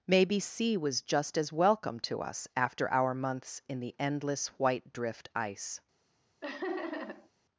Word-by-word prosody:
Maybe 190 +2 +7
sea 230 +3 +1
was 140 -7 +1
just 150 +2 +1
as 155 -1 +1
welcome 185 - +4
to - - -2
us - - -5
after - - +2
our 130 0 +4
months 130 -1 -4
in 135 -2 -4
the 120 -1 -7
endless 140 -1 0
white 130 -2 +2
drift 115 -2 -5
ice. 105 -3 -4
140 Hz, 135 wpm, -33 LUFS, 125-165 Hz, -, Maybe